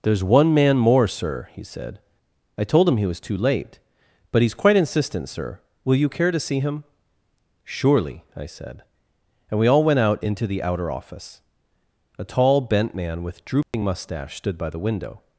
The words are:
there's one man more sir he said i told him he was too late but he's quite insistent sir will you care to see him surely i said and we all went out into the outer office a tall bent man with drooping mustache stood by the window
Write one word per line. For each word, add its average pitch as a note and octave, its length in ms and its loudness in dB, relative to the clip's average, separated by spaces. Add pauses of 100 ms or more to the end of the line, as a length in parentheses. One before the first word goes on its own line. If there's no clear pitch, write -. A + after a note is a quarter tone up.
there's G#2 200 0
one C#3 300 4
man C#3+ 240 4
more A#2+ 300 4
sir C#2+ 440 -6
he - 120 -14
said - 380 -12 (560)
i G#2+ 60 -2
told F3 260 4
him B2+ 80 2
he G#2 80 2
was F2 140 -2
too - 180 -6
late G#2+ 420 -4 (520)
but A#2 100 4
he's A#2 140 2
quite G#3 200 2
insistent C#3+ 540 0
sir C2 300 -10 (260)
will C3 100 4
you C#3+ 140 2
care F3 220 -2
to E3 80 -4
see C#3 200 -4
him D3 260 -4 (800)
surely G2 600 0 (120)
i D2 120 -10
said - 360 -14 (680)
and G#2+ 80 -2
we A2+ 80 4
all D3 160 4
went D3+ 160 4
out G#2+ 240 2
into G#2+ 240 -2
the G2 160 -4
outer F2 260 -2
office - 520 -12 (760)
a G#2 60 -8
tall C3+ 380 2
bent A2 340 0
man E2+ 260 -4
with F2 240 -10
drooping A#2+ 400 -2
mustache E2+ 520 -6
stood F#2 220 -4
by E2 120 -4
the E2 100 -8
window F#2+ 420 -6 (160)